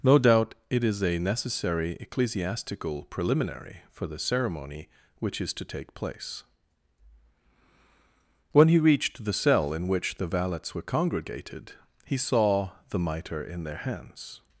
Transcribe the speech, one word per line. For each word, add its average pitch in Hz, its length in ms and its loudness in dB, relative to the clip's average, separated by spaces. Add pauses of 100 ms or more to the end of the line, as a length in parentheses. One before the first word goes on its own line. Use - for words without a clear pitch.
No 131 140 8
doubt 113 380 6 (160)
it 120 120 0
is 104 200 0
a 87 160 2
necessary 87 800 -2
ecclesiastical 95 1040 -4
preliminary 90 880 -4
for - 160 -8
the 78 100 -8
ceremony 78 720 -4 (300)
which 107 200 -4
is - 140 -4
to - 120 -8
take - 280 -10
place." - 500 -10 (2000)
When 151 160 10
he 165 120 6
reached 151 460 2
the 104 80 0
cell 85 400 2
in 85 140 -4
which 92 280 0
the 95 100 -4
valets 90 480 -4
were - 180 -8
congregated, 87 840 -4 (300)
he - 140 -4
saw 101 540 2 (180)
the - 80 -4
mitre 82 460 -4
in 85 200 -8
their 78 140 -8
hands. - 640 -10 (180)